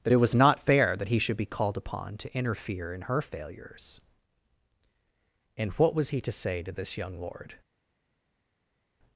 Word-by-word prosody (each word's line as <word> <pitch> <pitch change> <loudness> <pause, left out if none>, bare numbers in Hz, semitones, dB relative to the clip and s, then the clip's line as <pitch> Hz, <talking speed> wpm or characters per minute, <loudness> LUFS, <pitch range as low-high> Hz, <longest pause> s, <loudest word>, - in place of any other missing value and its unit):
That 120 - +4
it 125 - +8
was 120 -1 +5
not 140 +4 +7
fair 140 -10 +5
that 100 +1 -6
he 120 -1 +2
should 110 0 0
be 110 - -3
called 100 -1 -3
upon 105 - -9
to - - -7
interfere 105 -7 -4
in 90 0 -11
her - - -1
failures. - - -10 1.6
And 110 -4 -4
what 160 - +4
was 155 -2 0
he 135 -3 -2
to 120 - -4
say 90 -5 0
to 95 - -10
this 95 +3 -5
young 90 -4 -8
lord? 85 0 -12
110 Hz, 170 wpm, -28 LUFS, 95-125 Hz, 1.6 s, it